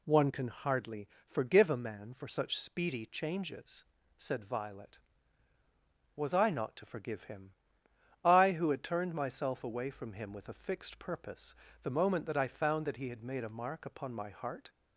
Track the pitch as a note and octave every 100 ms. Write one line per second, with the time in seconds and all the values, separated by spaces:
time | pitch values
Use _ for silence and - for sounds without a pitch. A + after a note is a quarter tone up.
0 | - D3+ C#3+ C3+ B2 - C#3+ C3 A2+ G#2+
1 | G2+ - _ - B2+ F#3 E3 B2+ A#2 G#2
2 | G#2 B2+ - - C3 - - - F3 B2+
3 | A2 - D#3 F#3+ E3+ A#2+ - - - _
4 | _ _ - C3 G2+ A#2 G#2 G2 - -
5 | _ _ _ _ _ _ _ _ _ _
6 | _ - C#3+ F3+ A3 D3 A2 - - A#2
7 | G2 G#2 - G2+ F#2+ _ _ _ _ _
8 | _ _ F3 F3+ F#3+ D#3+ E3 C3+ - F3
9 | F3+ E3 C#3 - C#3 B2+ B2 A#2 C3 -
10 | A#2 G2+ G#2 G2+ - - - F#3 - -
11 | - E3 - G2+ - - - - C#3+ C3
12 | F#3+ F3+ D#3+ C#3+ C3 - D3+ D#3 D3+ A#2+
13 | C3 A#2+ A#2 C3+ A2+ A2+ A#2+ D#3 - -
14 | C3+ A#2 G#2 F#2+ B2 F3 - _ _